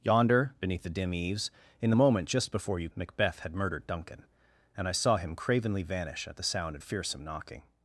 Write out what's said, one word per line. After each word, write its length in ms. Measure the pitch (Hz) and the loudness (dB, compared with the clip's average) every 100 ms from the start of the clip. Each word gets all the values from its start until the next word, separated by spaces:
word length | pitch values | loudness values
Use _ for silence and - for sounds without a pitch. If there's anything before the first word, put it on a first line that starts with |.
Yonder, 520 | 113 113 117 123 131 - | 6 6 6 4 2 -4
beneath 220 | 98 90 | -4 -2
the 80 | 90 | -4
dim 240 | 87 92 | -2 0
eaves, 380 | 87 87 104 - _ - _ | 0 -2 -2 -6 _ -20 _
in 120 | 117 | 4
the 40 | |
moment 360 | 113 139 107 78 | 6 6 6 2
just 240 | 131 - | -2 -2
before 260 | 104 - 90 | -4 -2 -2
you 100 | 82 | -4
Macbeth 460 | - 87 - 101 - | -6 -8 0 0 0
had 120 | - | -8
murdered 320 | 87 95 76 | -2 -2 -4
Duncan, 400 | - 85 85 76 - _ _ _ _ | -6 -8 -8 -16 -20 _ _ _ _
and 140 | - 92 | -6 -2
I 40 | |
saw 240 | 87 127 104 | 0 2 2
him 180 | 85 | 0
cravenly 480 | 80 - 123 110 98 | -4 0 2 2 -2
vanish 440 | 85 92 82 - - | -2 -4 -4 -8 -12
at 100 | - | -6
the 60 | |
sound 320 | - 95 82 | -4 -2 -4
of 80 | 73 | -8
fearsome 440 | - 104 87 67 | -6 -6 -4 -8
knocking. 380 | 76 78 - - - _ | -8 -10 -10 -16 -18 _